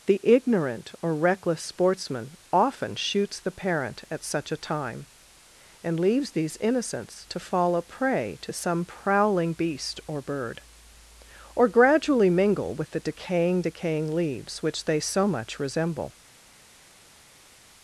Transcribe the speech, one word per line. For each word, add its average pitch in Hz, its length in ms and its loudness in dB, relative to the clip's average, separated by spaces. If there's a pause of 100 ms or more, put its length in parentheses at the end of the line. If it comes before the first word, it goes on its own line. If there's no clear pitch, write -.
The 196 160 4
ignorant 190 760 2
or 165 140 0
reckless 175 460 0
sportsman 151 680 -2 (200)
often 180 440 0
shoots - 440 -2
the - 120 -6
parent 151 580 -4
at 156 140 -8
such - 280 -6
a 156 60 -4
time, 139 480 -6 (800)
and 170 160 -2
leaves 226 320 0
these 156 260 -4
innocents 220 680 -4
to - 120 -8
fall 175 360 0
a 170 80 0
prey 147 580 -2
to - 100 -10
some 175 320 -2
prowling 196 680 0
beast 160 540 -4
or 151 140 -6
bird, 131 400 -6 (960)
or 247 120 6
gradually 247 640 6
mingle 175 420 2
with 151 180 -6
the 165 80 -4
decaying 175 600 0
decaying 160 480 -2
leaves 156 540 -4
which - 240 -4
they 156 140 2
so 196 280 0
much 127 320 -4
resemble. 143 540 -4 (1700)